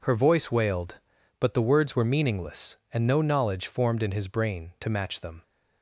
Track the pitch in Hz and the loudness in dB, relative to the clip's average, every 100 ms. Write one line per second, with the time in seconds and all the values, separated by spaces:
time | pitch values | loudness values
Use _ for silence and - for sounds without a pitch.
0 | - 113 139 170 - 117 110 90 87 - | 0 4 4 4 2 0 2 0 -6 -14
1 | _ _ _ _ 123 - 113 147 151 - | _ _ _ _ 0 2 4 2 2 0
2 | 117 143 143 101 80 - - - _ 117 | 0 2 0 -2 -6 -6 -6 -8 _ -2
3 | 117 143 151 147 113 95 - - 120 117 | 2 2 2 2 0 -2 -6 -2 0 0
4 | 107 101 95 113 110 90 85 - 117 107 | -2 -2 -4 -2 -2 -4 -12 -8 -4 -4
5 | 95 - 85 80 _ _ _ _ | -4 -8 -10 -14 _ _ _ _